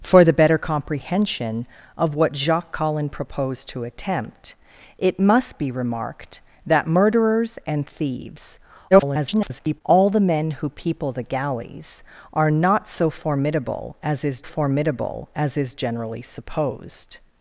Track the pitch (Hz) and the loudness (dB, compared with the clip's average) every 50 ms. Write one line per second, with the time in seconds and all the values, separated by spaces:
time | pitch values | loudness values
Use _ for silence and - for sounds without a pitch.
0 | - - 185 185 175 165 147 165 156 156 160 156 - - 156 147 - - 156 135 | 0 6 8 8 8 8 6 6 4 4 4 0 0 -2 -4 -4 -4 -4 -8 -8
1 | - - 175 196 214 - - - 120 113 110 113 123 - - - - - _ - | -4 -2 0 0 0 0 -2 -6 -4 -4 -4 -6 -6 -8 -14 -20 -20 -20 _ -2
2 | 160 160 143 147 160 135 143 139 139 160 160 170 - - - - 156 156 151 151 | -2 -2 2 2 0 0 0 -2 0 0 0 0 -2 -6 -6 -4 -2 -2 0 -2
3 | 147 143 - - 143 - - - 139 131 131 - - - - 127 117 120 _ - | -2 -4 -4 -8 -10 -8 -4 -4 -4 -4 -4 -6 -10 -12 -8 -8 -8 -8 _ -8
4 | - 196 185 139 110 - - _ - - - _ _ _ - - - - - - | -6 -4 -2 -2 -4 -6 -12 _ -16 -16 -16 _ _ _ -20 -20 -20 -20 -8 0
5 | - 185 - - 190 202 214 254 254 - - _ 151 131 120 127 123 120 117 113 | 0 0 2 4 4 6 6 4 2 -2 -8 _ -6 -4 -4 -4 -4 -4 -4 -4
6 | 113 117 135 - - _ - - _ _ _ _ - - 160 147 - 160 160 180 | -6 -8 -10 -14 -16 _ -16 -18 _ _ _ _ 0 2 2 2 2 2 4 4
7 | 202 214 208 233 226 220 220 226 233 220 - - _ - 151 147 147 - - - | 4 4 4 4 2 4 2 2 0 -2 -6 -10 _ -4 -2 -2 -4 -4 -4 -4
8 | 156 143 123 117 - 113 - - - - - _ - _ - - - _ 190 196 | -4 -4 -4 -6 -8 -14 -16 -16 -16 -18 -20 _ -20 _ -20 -20 0 _ 6 6
9 | 165 139 139 151 143 - - 214 202 - 123 - - 151 151 - _ - 165 185 | 6 6 0 0 0 0 0 0 0 0 -6 -4 -4 -4 -4 -4 _ 4 6 6
10 | 196 202 196 220 202 180 160 151 156 160 147 - 151 147 - - - 170 160 - | 6 6 4 4 4 4 2 2 0 -2 -4 -4 -6 -6 -6 -4 -4 -4 -2 -2
11 | 160 139 120 131 113 - 135 127 139 143 135 117 104 87 - - 156 - - - | -4 -4 -4 -6 -6 -4 -4 -2 -2 -2 -4 -4 -6 -10 -14 -16 -14 -14 -16 -16
12 | - - - - - - - 156 156 156 151 156 170 185 202 208 - - - - | -18 -20 -20 -20 -20 -6 0 2 2 4 4 4 4 4 2 2 -2 -6 -2 0
13 | 170 156 - - - 160 147 139 139 151 139 131 120 113 104 - - 117 - _ | 0 0 0 -4 -4 -2 0 0 0 0 0 -2 -4 -4 -6 -6 -8 -12 -14 _
14 | - 151 151 131 - 143 135 - - - - 160 147 139 135 143 147 156 135 117 | -4 -4 -4 -2 -2 -4 -4 -4 -12 -8 -4 -2 0 0 0 0 0 -2 -2 -2
15 | 113 98 - 110 - _ _ - 151 143 - 147 139 123 - - 131 120 117 117 | -6 -6 -6 -10 -12 _ _ -4 -4 -2 -2 -2 -4 -4 -6 -6 -4 -4 -4 -4
16 | 113 110 113 117 120 - - - - - - 160 151 131 80 - 87 87 - - | -6 -8 -8 -10 -10 -12 -14 -14 -12 -6 -4 -2 -2 -2 -4 -8 -12 -16 -16 -16
17 | - _ - - - _ _ _ | -14 _ -18 -18 -18 _ _ _